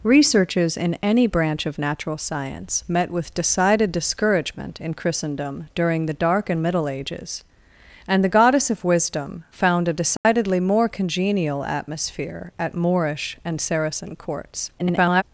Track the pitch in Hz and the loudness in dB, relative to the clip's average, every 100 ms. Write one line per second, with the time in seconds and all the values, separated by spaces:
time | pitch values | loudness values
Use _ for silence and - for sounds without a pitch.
0 | 214 277 285 208 180 185 170 - 170 170 | 6 6 8 4 4 2 0 0 -2 0
1 | 202 233 233 170 156 151 156 147 147 151 | 2 4 4 2 0 0 -4 -4 -4 -4
2 | - 156 - 151 135 151 185 - - 175 | -6 -6 -6 -6 -6 -10 -6 -6 -2 -2
3 | 180 175 160 - 165 - 185 214 214 170 | 0 -4 -4 -2 0 2 4 4 2 0
4 | 156 - 208 190 - - - - 165 160 | -4 0 0 0 -2 -10 -12 -10 -8 -4
5 | 175 160 156 139 143 139 156 - 170 160 | -4 -4 -6 -6 -6 -8 -8 -2 0 0
6 | 160 147 170 190 208 165 160 175 147 135 | -2 0 2 2 0 -2 0 0 -2 -6
7 | 139 - - - _ _ _ _ - - | -8 -10 -10 -12 _ _ _ _ -20 -18
8 | - 190 190 214 240 277 - 214 175 175 | 0 2 4 6 6 4 2 -2 2 2
9 | - 156 143 165 - - 185 175 175 156 | 2 -4 -8 -12 -16 0 2 2 0 0
10 | 165 - 220 233 196 185 185 208 233 - | 0 2 2 2 0 0 2 2 0 -2
11 | 185 180 190 202 156 143 127 147 - 156 | -4 -2 0 0 0 -2 -4 -6 -6 -8
12 | - - 135 170 175 - 165 175 170 180 | -8 -6 -8 -8 -14 -8 -6 0 0 2
13 | 156 151 - - 175 160 - 160 156 - | 0 -4 -8 -10 -8 -4 -2 0 -2 -4
14 | - 160 - 143 - - - _ 180 175 | -10 -12 -8 -8 -8 -10 -10 _ 0 2
15 | 175 180 - | 4 2 2